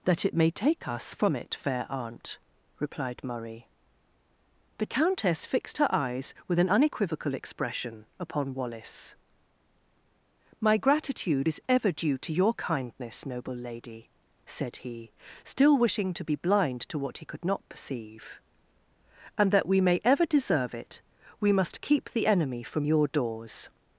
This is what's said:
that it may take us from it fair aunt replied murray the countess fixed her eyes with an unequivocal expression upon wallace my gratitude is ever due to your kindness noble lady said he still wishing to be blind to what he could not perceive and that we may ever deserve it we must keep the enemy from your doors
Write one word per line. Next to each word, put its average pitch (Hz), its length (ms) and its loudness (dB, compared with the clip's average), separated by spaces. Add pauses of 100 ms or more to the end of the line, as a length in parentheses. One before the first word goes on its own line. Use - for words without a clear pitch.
that 175 220 2
it 180 80 2
may 165 160 4
take - 380 0
us 120 260 -6
from 185 220 2
it - 180 -6
fair 127 360 -2
aunt 120 500 -8 (400)
replied 131 440 -6
murray 117 460 -8 (1080)
the 214 80 -2
countess 285 580 0
fixed - 320 -4
her 294 160 2
eyes 131 400 -2 (140)
with 170 100 2
an 175 120 4
unequivocal 202 640 0
expression 113 720 -6 (120)
upon 139 360 -4
wallace 120 600 -8 (1500)
my 214 160 4
gratitude 175 720 2
is 156 200 -2
ever 247 240 2
due 147 260 0
to - 160 -6
your 190 200 2
kindness 127 720 -4
noble 127 300 -6
lady 117 560 -12 (340)
said - 320 -6
he 117 340 -10 (320)
still 285 320 6
wishing 208 380 2
to 170 100 -6
be 147 120 0
blind 165 460 2
to - 160 -6
what 139 200 -4
he - 80 -12
could - 180 -10
not 190 240 -2
perceive 110 720 -10 (960)
and 202 140 4
that 196 180 4
we 190 140 4
may 180 220 4
ever 277 220 6
deserve 151 500 2
it - 260 -10 (380)
we 208 120 4
must 190 300 2
keep - 280 0
the 208 180 0
enemy 139 340 2
from 147 240 -2
your 151 240 4
doors 113 600 -4 (300)